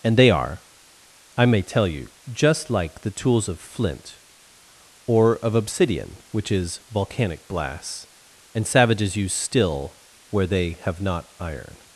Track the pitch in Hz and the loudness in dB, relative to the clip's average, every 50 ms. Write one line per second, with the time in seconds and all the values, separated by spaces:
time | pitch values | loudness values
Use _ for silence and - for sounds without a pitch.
0 | - 117 113 117 131 120 90 71 62 64 80 - - _ _ - - - - - | 2 2 6 6 6 6 6 4 0 -4 -8 -12 -16 _ _ -20 -20 -20 -20 -20
1 | - _ _ _ _ _ _ - 123 123 117 101 90 - - 123 107 90 78 69 | -20 _ _ _ _ _ _ 2 4 4 4 2 0 0 0 0 0 0 -2 -6
2 | 60 - - _ _ - 117 - - 151 160 - - - 117 98 85 78 - - | -10 -14 -18 _ _ -14 -4 2 2 2 2 0 -2 -4 -2 -2 -2 -4 -8 -8
3 | - 107 - - - 131 120 113 101 - 85 - - - - - 117 90 67 57 | -10 -10 -8 -2 0 2 2 2 0 -2 -8 -10 -14 -16 -6 -4 -4 -4 -4 -6
4 | - - - - - _ - _ - _ _ _ _ - - - - - - - | -14 -20 -20 -20 -20 _ -20 _ -20 _ _ _ _ -20 -20 -20 -20 -20 -20 -12
5 | _ - 117 110 110 113 113 - - 117 107 113 107 - - - 190 131 90 67 | _ 2 4 6 6 4 4 2 -2 0 0 0 0 -2 0 0 0 0 0 -6
6 | 50 50 - - - - - 110 101 - 107 95 90 85 - - - - 110 104 | -6 -10 -16 -20 -16 -6 -6 -6 -2 -2 -2 -2 -2 -4 -8 -12 -16 -6 -4 -4
7 | 98 - - - 120 92 78 - - - 98 85 76 67 71 - - - - - | -4 -4 -2 -2 -2 -2 -4 -8 -10 -8 -6 -4 -4 -4 -8 -10 -12 -14 -14 -14
8 | - - _ _ _ _ _ _ _ _ _ 113 107 - - 131 123 113 113 101 | -16 -20 _ _ _ _ _ _ _ _ _ -6 -4 2 4 4 6 6 4 0
9 | 107 98 - 107 98 92 - - - - - 131 104 87 76 69 69 69 - - | 0 -2 -2 -2 -2 -2 -2 -4 -6 0 2 2 2 2 0 -4 -6 -10 -12 -18
10 | - - - - _ - - 101 95 85 98 92 87 85 82 - - 98 85 82 | -20 -20 -20 -20 _ -4 0 0 0 2 0 0 0 -2 -4 -6 -6 -6 -6 -4
11 | 98 98 87 69 64 - - - 87 85 73 64 50 50 50 - - - - | -4 -4 -4 -4 -6 -12 -14 -12 -10 -10 -10 -10 -12 -16 -20 -20 -20 -20 -20